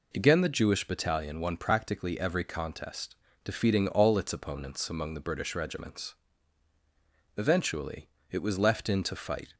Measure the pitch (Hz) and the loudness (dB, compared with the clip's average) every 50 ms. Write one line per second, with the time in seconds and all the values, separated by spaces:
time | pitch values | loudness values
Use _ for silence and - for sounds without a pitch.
0 | _ _ - 104 101 139 156 175 185 175 139 - 113 104 98 - - - - - | _ _ -6 4 6 8 8 8 4 2 2 4 4 4 4 2 0 -4 -4 -2
1 | - 87 80 78 76 73 76 82 82 87 87 - - - 110 110 - - 104 - | 0 0 0 0 -2 -4 -6 -4 -2 -2 -4 -2 0 0 0 0 0 -4 -6 -4
2 | - 90 87 - 92 92 - - - - - 85 82 82 - - - - - - | -4 -6 -4 -2 -2 -2 -2 -2 -4 -2 -4 -4 -4 -6 -6 -8 -12 -10 -10 -10
3 | - - - _ _ _ _ _ _ - - - - 113 107 104 98 95 - 98 | -12 -12 -14 _ _ _ _ _ _ -8 -4 2 2 4 4 4 2 2 4 6
4 | 104 110 107 98 87 - - 78 - - 71 71 69 69 71 - - - 85 80 | 6 6 6 2 0 -2 -8 -8 -6 -8 -8 -8 -8 -8 -8 -8 -6 -6 -4 -4
5 | 78 78 80 76 - 82 80 73 73 - - 87 78 76 - - - - - - | -4 -4 -6 -6 -6 -6 -6 -4 -6 -6 -4 -4 -6 -6 -8 -10 -12 -12 -12 -12
6 | - - - _ _ _ _ _ _ _ _ _ _ _ _ _ _ _ _ _ | -14 -14 -14 _ _ _ _ _ _ _ _ _ _ _ _ _ _ _ _ _
7 | _ _ _ _ _ _ _ - 107 131 170 185 - - - 76 69 - - - | _ _ _ _ _ _ _ -2 2 2 2 2 2 -2 -4 -4 -6 -6 -8 -12
8 | - _ _ _ _ _ - 92 76 107 98 92 101 107 117 - - - 98 98 | -14 _ _ _ _ _ -6 -2 -2 -2 0 4 4 4 4 2 -2 0 0 0
9 | 92 - 95 - - - - - - - - | 0 -2 -6 -8 -6 -6 -6 -6 -6 -14 -18